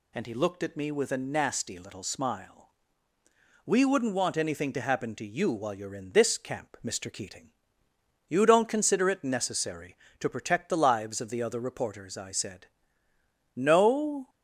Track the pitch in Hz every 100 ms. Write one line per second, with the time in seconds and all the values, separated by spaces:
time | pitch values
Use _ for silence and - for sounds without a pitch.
0 | _ 120 117 113 175 - 160 151 147 147
1 | 127 131 131 151 139 - - 87 92 95
2 | 95 - 131 101 92 - _ _ _ _
3 | _ _ _ _ _ _ - 220 269 277
4 | 226 190 180 151 160 147 143 127 123 127
5 | 117 104 104 117 196 110 107 98 101 98
6 | 95 190 226 - - 120 - - 120 -
7 | 110 - 95 - - _ _ _ _ _
8 | _ _ _ 165 214 226 226 214 202 190
9 | 185 190 135 127 - 107 107 85 87 _
10 | _ _ 147 123 - 175 - 175 143 117
11 | 110 110 113 117 117 117 123 - 117 101
12 | 95 104 95 95 104 92 - _ _ _
13 | _ _ _ _ _ - 135 165 214 277
14 | 302 285 262 _